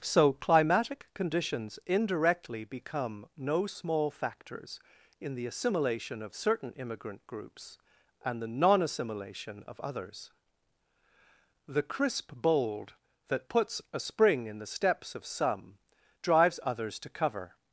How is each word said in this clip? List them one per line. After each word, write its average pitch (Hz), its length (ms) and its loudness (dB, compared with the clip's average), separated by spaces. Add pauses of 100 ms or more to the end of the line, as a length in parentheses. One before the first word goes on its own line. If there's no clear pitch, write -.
So 147 320 6
climatic 160 800 4
conditions 131 720 -4
indirectly 170 800 0
become 120 640 -6 (100)
no 156 300 -2
small 160 420 -2
factors - 720 -10 (400)
in 139 160 -8
the 120 100 -6
assimilation 127 800 -2
of 104 120 -12
certain 208 400 -2
immigrant 113 520 -10
groups - 500 -14 (480)
and 120 160 -4
the 113 60 -6
non 170 340 4
assimilation 107 840 -6
of - 120 -14
others. 110 520 -10 (1400)
The 143 160 0
crisp - 520 -2
bold 113 580 0 (360)
that 131 180 -2
puts - 340 0 (120)
a 143 60 -4
spring 151 480 4
in 107 100 -10
the 107 80 -10
steps - 480 -2
of 107 120 -12
some 101 500 -2 (460)
drives 170 420 6
others 113 360 -2
to - 100 -12
cover. 104 460 -4 (180)